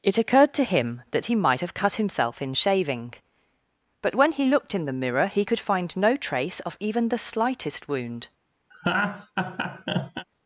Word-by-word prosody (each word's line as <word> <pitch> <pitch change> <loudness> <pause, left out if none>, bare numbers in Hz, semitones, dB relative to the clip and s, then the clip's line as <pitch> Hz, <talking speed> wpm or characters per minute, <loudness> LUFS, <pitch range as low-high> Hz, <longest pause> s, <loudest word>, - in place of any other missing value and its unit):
It 195 +2 +3
occurred 265 +6 +6
to 280 - +5
him 125 - -1
that - - +2
he 235 - +1
might 130 - +3
have 175 - -5
cut 200 0 +3
himself 185 - -1
in 135 -1 -5
shaving; 135 -9 +1 0.9
but - - -1
when 280 +5 +6
he 280 -3 -1
looked 265 -5 +2
in 175 -5 -2
the 135 - -5
mirror 130 0 0
he 200 +1 0
could 230 +3 -1
find 185 -5 -2
no 215 +8 +3
trace 185 - -3
of 175 - -8
even 225 +3 -1
the 245 +1 -1
slightest 230 - -1
wound. 120 -4 -6
195 Hz, 165 wpm, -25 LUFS, -, 0.9 s, occurred